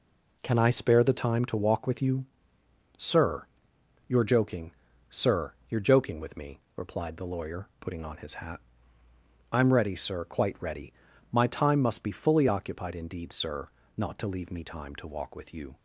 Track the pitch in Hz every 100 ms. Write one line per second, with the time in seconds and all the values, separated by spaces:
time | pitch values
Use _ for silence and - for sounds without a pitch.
0 | _ _ _ _ - 117 117 120 - 120
1 | 120 127 120 117 120 110 104 113 - 123
2 | 131 131 131 _ _ _ _ _ _ -
3 | - 170 110 76 - _ _ _ _ _
4 | _ 123 107 120 104 87 82 _ _ _
5 | _ - 131 95 76 _ _ 113 104 135
6 | - 78 80 - 71 67 _ - 87 95
7 | 85 82 92 87 80 87 - _ - 87
8 | 80 76 - - 82 85 _ _ _ _
9 | _ _ _ _ _ 120 131 127 101 90
10 | - 90 85 - 101 - 85 76 69 _
11 | _ _ _ 117 120 - 147 147 123 -
12 | 110 - 151 160 131 98 - - 90 87
13 | 82 90 82 - 82 73 - _ _ -
14 | 107 - 104 92 87 87 80 80 71 -
15 | 80 73 69 76 76 82 69 65